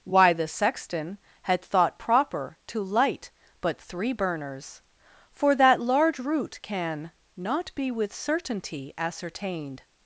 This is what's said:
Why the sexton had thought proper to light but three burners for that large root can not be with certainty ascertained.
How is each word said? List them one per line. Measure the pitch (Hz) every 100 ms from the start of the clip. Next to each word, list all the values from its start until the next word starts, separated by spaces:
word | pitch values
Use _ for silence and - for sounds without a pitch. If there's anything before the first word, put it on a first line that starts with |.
Why | - 190 185
the | 165 156
sexton | - 214 - - 165 151 202 _ _
had | - 180
thought | - 190 170 -
proper | - 240 285 160 135 160 -
to | 226
light | 190 208 269 - - _ _ _
but | 175 -
three | - 175 226
burners | 254 190 165 143 135 - - _ _ _ _ _
for | - 285
that | 269 262 233
large | 233 269 320 302
root | 254 311 208 -
can | - 196 165 151 165 _ _ -
not | 185 294 -
be | - 262
with | 226 202
certainty | - - 320 - 208 - 151 135 -
ascertained. | 165 - 175 - 196 170 143 131 _ _